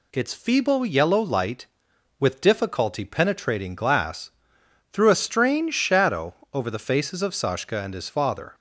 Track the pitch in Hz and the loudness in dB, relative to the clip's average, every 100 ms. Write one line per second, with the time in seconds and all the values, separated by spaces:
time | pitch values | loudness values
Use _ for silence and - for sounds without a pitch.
0 | _ 135 120 - - 262 269 269 247 135 | _ -6 -6 -6 0 2 2 0 2 2
1 | 156 202 208 101 92 123 - _ _ _ | 4 2 2 0 -2 -6 -14 _ _ _
2 | _ _ 135 - 185 220 208 - 110 110 | _ _ 0 4 4 4 0 0 -2 -2
3 | 98 - 180 196 - 107 95 90 113 139 | -6 0 0 0 -4 -4 -4 -4 0 0
4 | 80 - - _ _ _ _ _ _ - | 0 -8 -16 _ _ _ _ _ _ 2
5 | 214 185 - 226 247 302 330 - - 190 | 4 4 0 0 2 2 -2 -2 2 2
6 | 196 85 82 - _ 139 117 107 - 135 | 2 0 -6 -12 _ -6 -4 -6 -2 -2
7 | 139 175 196 - 107 90 - 110 98 95 | -2 -4 -4 -2 -4 -4 -6 -6 -6 -8
8 | - 147 139 98 85 - | -6 -2 -2 -2 -10 -18